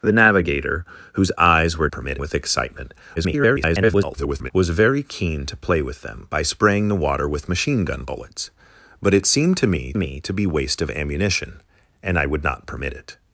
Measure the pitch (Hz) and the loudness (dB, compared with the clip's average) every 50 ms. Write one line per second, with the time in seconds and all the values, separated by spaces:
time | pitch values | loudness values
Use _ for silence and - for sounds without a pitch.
0 | - - 104 113 110 110 101 95 85 76 71 69 65 71 73 85 87 - - - | 2 4 4 6 6 6 6 4 2 2 -2 -2 -4 -4 -4 -6 -6 -10 -18 -20
1 | - - - - 98 90 - - 85 87 82 82 82 82 82 80 78 76 - - | -20 -6 0 0 0 0 4 4 4 6 6 6 4 2 0 0 -2 -2 -2 -6
2 | 64 69 67 67 71 - - 71 - - - 65 60 - - - 64 - - _ | -8 -8 -6 -6 -6 -4 -4 -4 -4 -2 -2 -2 -2 -4 -8 -14 -16 -16 -18 _
3 | - - - 82 82 90 - 147 139 113 135 139 - 82 85 98 98 110 101 101 | -20 -8 -6 -2 -2 0 0 2 2 2 2 2 0 0 2 2 2 4 4 2
4 | - 69 - 71 71 71 69 65 60 - - 92 92 85 82 85 110 120 135 147 | 0 0 -4 -4 -4 -4 -4 -6 -8 -2 0 2 2 2 4 4 4 4 4 0
5 | 139 _ - - 104 82 78 73 69 67 - - - - 87 78 71 64 62 - | -4 _ -6 -4 -4 -4 -4 -4 -6 -8 -10 -8 -2 0 0 0 0 -4 -8 -12
6 | - 57 50 50 50 - - 76 78 - - _ 104 107 101 104 104 104 104 90 | -14 -14 -14 -14 -12 -6 -4 -4 -2 -4 0 _ 2 2 4 2 0 0 0 0
7 | 76 71 69 71 73 73 73 73 - - 87 82 - 147 143 113 90 69 65 67 | 0 0 0 0 -2 -2 -4 -4 -4 -4 -4 -2 0 0 0 0 0 -2 -4 -6
8 | 64 - 65 60 - - - - - - _ _ _ _ - - - - - _ | -8 -10 -10 -10 -12 -14 -12 -12 -12 -12 _ _ _ _ -20 -20 -20 -20 -18 _
9 | - 98 92 101 98 - - 139 156 180 185 - - 107 87 73 64 65 78 107 | 2 4 4 4 4 2 2 2 2 2 2 2 2 2 2 0 -2 -4 -2 -2
10 | 87 69 67 71 - - 95 98 104 90 78 76 67 69 - - 85 73 - 76 | -2 -2 -6 -10 -8 -6 -2 -2 0 0 0 0 -2 -2 -2 -4 -4 -4 -4 -4
11 | 76 73 73 78 101 101 - - - - - - _ _ _ _ _ _ _ _ | -4 -4 -2 0 0 0 0 -2 -6 -8 -14 -20 _ _ _ _ _ _ _ _
12 | - 98 87 82 71 69 76 76 73 73 64 - - - - 60 65 69 - - | -4 -2 0 0 2 0 -2 -2 -2 -4 -4 -4 -10 -12 -10 -8 -8 -8 -8 -10
13 | - - - _ _ _ | -18 -20 -20 _ _ _